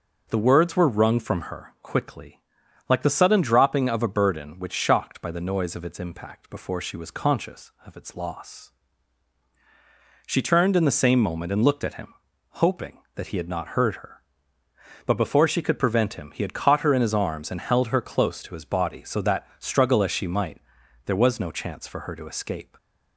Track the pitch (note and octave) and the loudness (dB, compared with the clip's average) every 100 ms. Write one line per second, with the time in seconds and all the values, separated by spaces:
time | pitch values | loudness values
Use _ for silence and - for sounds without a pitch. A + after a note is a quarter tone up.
0 | _ _ _ A2+ A2+ C#3+ F3 - D#3+ G#2 | _ _ _ 0 6 6 4 4 2 4
1 | A2 A#2 - F#2 - D2+ - _ - C3 | 4 2 0 -2 -2 -12 -14 _ -4 -4
2 | - - D2 _ _ _ _ _ _ B2+ | -4 -18 -18 _ _ _ _ _ _ 2
3 | D3 - F#3 G#3 B2+ A#2 C#3 C#3+ B2+ A2+ | 2 4 4 4 4 4 4 2 0 0
4 | A2 G2+ G2+ D#2+ D2 F2+ F#2 - - A#2 | 0 2 2 0 -10 -10 -8 -4 2 2
5 | - - F2 E2+ F2 G2 F2+ F2 E2+ - | 2 -10 -8 -4 -2 -2 -2 -6 -10 -8
6 | F2 F2 - - _ - - F2+ - E2+ | -10 -10 -16 -18 _ -12 -6 -6 -6 -10
7 | D#2+ - C#3+ C3 - - - _ - - | -10 -2 0 0 -4 -16 -20 _ -20 -18
8 | - - F2 - - - - _ _ _ | -16 -8 -8 -8 -16 -20 -20 _ _ _
9 | _ _ _ _ _ _ _ _ _ _ | _ _ _ _ _ _ _ _ _ _
10 | _ _ - C3+ - E3+ F#3 F#3 D#3+ - | _ _ -4 -2 2 4 4 4 2 2
11 | B2+ B2+ G2 E2 F2 G2+ B2+ - - - | 4 4 2 0 -2 2 2 2 -6 -6
12 | - _ _ _ _ - F3 F3+ D2 - | -16 _ _ _ _ 0 0 0 -12 -12
13 | _ - F2+ F#2+ E2+ E2+ D#2 - A#2+ - | _ -10 -6 -4 -4 -6 -4 -2 -2 -2
14 | - - _ _ _ _ _ _ - - | -16 -20 _ _ _ _ _ _ -20 -12
15 | - G#2+ A#2 C#3+ D#3+ - D#3 D3 B2 A2+ | -2 0 2 4 4 2 -2 0 2 2
16 | G#2+ - D2 - G2 - - D3 D3+ C3 | 0 -4 -14 -6 -6 0 2 4 4 2
17 | A#2 G#2+ F#2 D#2 D2+ F2+ - B2+ A#2 B2+ | 2 2 0 -2 -6 -8 0 0 2 -2
18 | - - G#2+ - - E2+ D2+ F#2+ F2 C#2 | -2 0 0 -2 -12 -14 -4 -2 -2 -4
19 | - G#2+ G2 F#2+ - _ - - B2+ A#2+ | -8 -2 0 -2 -6 _ -2 2 4 4
20 | F#2+ - F2+ F#2+ F2 - _ _ _ _ | 2 -2 -2 -2 -4 -8 _ _ _ _
21 | - G2 B2+ A#2+ F2 - F2+ D2+ - F2 | -4 2 2 2 -6 -6 -10 -10 -12 -10
22 | - E2 D#2+ - - E2+ - _ _ _ | -10 -10 -10 -10 -8 -10 -10 _ _ _
23 | _ | _